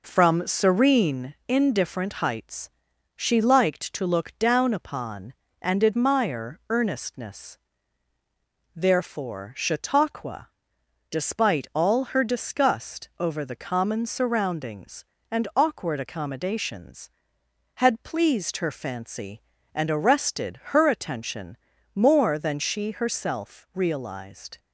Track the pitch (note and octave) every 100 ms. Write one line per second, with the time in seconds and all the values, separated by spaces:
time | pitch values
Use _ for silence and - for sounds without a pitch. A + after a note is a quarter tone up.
0 | - - E3+ E3 F3+ - F#3+ F#3 C#4 C4
1 | E3+ C3 B2+ - - C4 C#4 G3+ F3 -
2 | F#3+ - C#3+ A2+ _ - - _ _ _
3 | _ _ - A#3 A3+ C4 F#3 - - -
4 | F#3 E3+ - _ A3+ B3 B3+ G#3 - C#3
5 | A#2+ G2+ G2 - _ _ F3 F#3+ A3 A#3
6 | B3+ C#4 G#3 A#2+ A2+ E3+ _ A#3 A3 B2+
7 | - - A2 - - - _ _ _ _
8 | _ _ _ _ _ _ _ E3 F#3 F3+
9 | - - C3 G2 G2+ C3 - D#3+ - C#4
10 | D4+ - C#3 F#2+ - _ _ _ _ _
11 | _ D#3 - - A3 D#3 - D3+ F3 A#3+
12 | C4 C4 A#3 B3 - - C#4 A#2 - -
13 | - _ E3+ D3+ C3+ B2 - F#3 G3 A3
14 | A3+ - B3 A3+ F#3+ E3+ B2+ G2+ - -
15 | _ _ _ A3+ A3 - D#4 - F3 D3
16 | C3 E3+ C#3+ C3+ F#3 G#3+ - F#2+ E2+ -
17 | - _ _ _ _ _ _ - B3+ A#3
18 | - D#4+ E4 A#3+ E3+ - D#3+ - D3 A#2+
19 | A2+ - G2 G#2+ _ _ _ - D#3 D3+
20 | F#3 C#4+ - - G#2 F2+ - D4 D#4 A#3
21 | - A#2+ - A#2 F2+ - _ _ _ -
22 | A#3+ D#4 A3 D3+ D3+ D3 - - G#3 G#3
23 | A#3 - E3+ B2 G2+ - _ F#3 F3+ D3
24 | A2+ F#2+ F#2+ F#2+ - - _